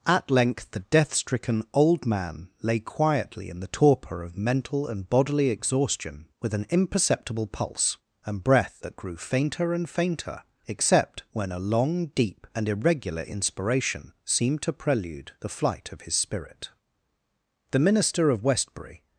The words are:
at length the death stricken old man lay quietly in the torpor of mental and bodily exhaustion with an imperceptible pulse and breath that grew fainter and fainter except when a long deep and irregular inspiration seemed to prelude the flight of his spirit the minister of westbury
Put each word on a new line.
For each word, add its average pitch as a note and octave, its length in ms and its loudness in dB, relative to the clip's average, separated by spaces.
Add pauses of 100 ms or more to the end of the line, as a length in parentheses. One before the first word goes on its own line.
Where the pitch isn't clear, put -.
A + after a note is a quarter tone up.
at E3+ 260 2
length B2 400 2
the - 80 -6
death D3+ 340 2
stricken A2+ 500 -2 (100)
old D#3 320 4
man F2+ 440 -2 (120)
lay A2+ 180 0
quietly B2 720 -2
in F2 100 -8
the F2+ 80 -6
torpor B2+ 560 4
of F2 140 -10
mental C3 500 0
and G2+ 200 -6
bodily C#3 420 4
exhaustion G2+ 760 -2 (140)
with A2 140 -2
an G#2 140 -2
imperceptible E3+ 760 0
pulse - 520 -4 (280)
and G2+ 180 -4
breath C3 380 4
that - 140 -10
grew F2+ 200 -8
fainter D3+ 580 -2
and F3 160 -4
fainter - 540 -4 (240)
except - 640 2
when G2+ 180 -2
a F2+ 80 -4
long B2+ 500 0
deep A2 460 -2
and G#2+ 140 -2
irregular G#2 560 0
inspiration G2+ 880 -4 (100)
seemed C3 380 0
to D#3+ 100 -2
prelude F2 680 -4
the G#2+ 80 -8
flight G#2 440 -4
of D#2 100 -14
his - 120 -8
spirit - 560 -6 (1000)
the C3 80 2
minister F3 500 4
of G#2+ 140 0
westbury F#2+ 580 -4 (160)